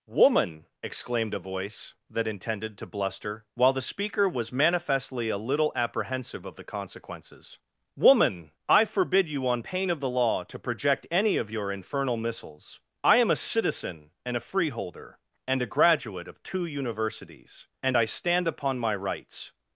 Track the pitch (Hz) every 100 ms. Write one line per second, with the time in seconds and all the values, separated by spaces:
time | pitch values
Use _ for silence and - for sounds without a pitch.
0 | - 120 262 214 101 78 - _ - -
1 | - 120 110 98 90 92 98 - - _
2 | _ 113 110 104 - 107 107 104 101 104
3 | 95 - 107 110 _ - 127 135 - -
4 | 208 220 196 131 113 127 156 175 - 135
5 | - 127 113 101 113 147 151 127 120 117
6 | 101 131 120 98 92 87 90 104 98 92
7 | - 82 - 67 - - _ _ _ -
8 | 202 262 143 90 78 _ - 180 226 208
9 | 156 190 165 143 127 120 - 185 190 160
10 | 131 127 120 98 87 98 123 113 143 135
11 | - 175 220 156 107 110 101 98 - 139
12 | 135 117 113 110 82 76 - - _ _
13 | 156 233 220 147 - 226 185 - 101 80
14 | 76 _ 127 120 - 190 165 113 92 80
15 | 62 - _ _ - 131 120 139 170 160
16 | 117 92 85 - - 185 170 143 131 107
17 | 110 - 82 71 - - - _ 131 123
18 | 113 - 175 175 170 139 139 127 117 101
19 | 98 82 - - - _ _